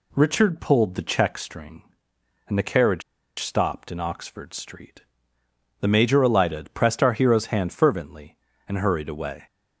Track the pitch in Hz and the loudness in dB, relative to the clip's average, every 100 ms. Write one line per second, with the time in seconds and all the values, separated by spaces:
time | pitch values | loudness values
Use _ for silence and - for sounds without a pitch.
0 | _ - 151 - 208 156 - 131 101 95 | _ 0 2 4 2 2 0 2 2 -2
1 | 85 - 101 - - 82 76 80 _ _ | -4 -2 -2 -2 -14 -14 -16 -18 _ _
2 | _ _ _ _ _ 101 - 127 117 87 | _ _ _ _ _ -2 0 2 2 0
3 | - _ _ - - 107 85 - - 87 | -6 _ _ -12 -4 0 0 -4 -10 -6
4 | 85 - - - 73 - - 90 - - | -6 -8 -14 -16 -16 -16 -16 -18 -20 -20
5 | _ _ _ _ _ _ _ _ 101 107 | _ _ _ _ _ _ _ _ 2 4
6 | 117 139 127 107 87 78 76 - 117 - | 4 4 4 4 2 -2 -12 0 0 2
7 | 131 113 131 113 - 107 90 - 156 95 | 0 2 2 2 0 -2 -2 2 0 0
8 | 78 80 76 _ _ _ - 98 101 82 | -10 -16 -20 _ _ _ -8 -2 0 -2
9 | 76 76 73 71 - _ _ _ | -4 -8 -8 -10 -18 _ _ _